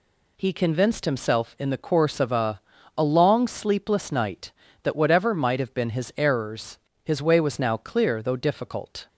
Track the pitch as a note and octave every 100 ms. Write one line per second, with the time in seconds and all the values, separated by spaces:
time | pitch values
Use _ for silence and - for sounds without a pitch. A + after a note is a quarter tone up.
0 | _ _ _ _ F#3+ - F3 D#3+ G#3 -
1 | - C3 - A#2+ A2+ _ C#3 C3 - E3+
2 | D3+ - B2 A#2 A2 G2+ _ _ - -
3 | D3+ D#3+ F3+ A3+ B3 - G#3 G3+ - G3+
4 | - C#3 G#2 F2 - _ _ _ - C#3+
5 | D3+ E3+ A3 F#3+ B2+ C3 B2+ - A#2 A2+
6 | A#2+ - D3 B2 G#2+ A2 - - _ _
7 | - C#3+ D3+ E3 D3+ - B2 A2+ - A#3
8 | G#3 A2+ A#2 B2+ D3 - B2 G#2+ - -
9 | -